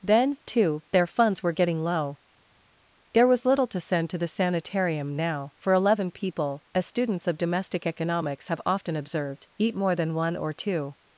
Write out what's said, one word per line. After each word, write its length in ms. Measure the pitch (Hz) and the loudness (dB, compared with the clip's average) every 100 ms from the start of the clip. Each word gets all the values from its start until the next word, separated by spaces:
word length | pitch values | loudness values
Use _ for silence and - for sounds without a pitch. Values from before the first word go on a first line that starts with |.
Then, 360 | 185 220 269 285 | 4 4 4 -2
too, 360 | - 240 180 151 _ | -2 2 2 0 _
their 160 | 185 175 | 2 2
funds 360 | - 226 190 | 2 2 2
were 80 | 175 | -2
getting 280 | 165 175 160 | 0 0 0
low. 380 | 165 175 143 139 _ _ _ _ _ _ _ _ _ | -2 -2 -4 -8 _ _ _ _ _ _ _ _ _
There 140 | 233 247 | 4 6
was 180 | 247 | 6
little 220 | 254 269 247 | 4 2 2
to 120 | 180 | -2
send 300 | - 170 165 | 0 0 0
to 80 | 170 | -2
the 100 | 170 | -4
sanitarium 880 | - 180 175 - 196 180 151 143 | 0 0 0 -2 -2 0 -2 -4
now, 380 | 143 165 151 139 _ | -2 -2 -4 -8 _
for 160 | 190 | 2
eleven 380 | 185 196 214 185 | 4 4 2 0
people, 520 | - 190 170 143 139 _ | -4 -6 -2 -4 -4 _
as 120 | 185 | -4
students 420 | - 240 240 185 - | -2 -2 -2 -2 -2
of 100 | 156 | -2
domestic 480 | 170 175 190 175 | -2 -2 -2 -4
economics 640 | 170 - 170 170 156 143 - | -4 -4 -4 -2 -4 -6 -6
have 140 | 170 - | -4 -2
often 280 | 196 - | -2 -4
observed, 520 | 156 151 160 143 139 - - | -6 -4 -6 -6 -10 -16 -2
eat 180 | 226 | -2
more 200 | 196 196 | 0 0
than 200 | 175 160 | 0 0
one 220 | 160 165 170 | -2 -2 -2
or 160 | 156 | -6
two. 420 | 151 208 175 143 139 _ | -4 -4 -4 -6 -12 _